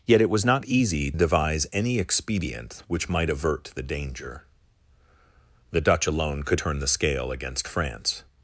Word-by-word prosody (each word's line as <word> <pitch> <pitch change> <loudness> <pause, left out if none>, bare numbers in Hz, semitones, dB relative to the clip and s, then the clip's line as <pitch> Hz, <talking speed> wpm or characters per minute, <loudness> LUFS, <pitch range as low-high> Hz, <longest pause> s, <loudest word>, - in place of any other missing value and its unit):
Yet 115 -2 +7
it 110 - +4
was 110 0 +1
not 125 +3 +4
easy 85 - +1
devise 80 -2 +2
any 115 +4 0
expedient 95 0 -2
which 85 -1 -3
might 85 -2 0
avert 70 - -3
the 65 - -7
danger. 65 -1 -8 1.3
The - - +2
Dutch - - +4
alone 75 -2 -2
could - - +1
turn 70 - -2
the 70 - -5
scale 65 -2 +1
against 65 0 -4
France. - - -3
80 Hz, 155 wpm, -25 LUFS, 70-100 Hz, 1.3 s, Yet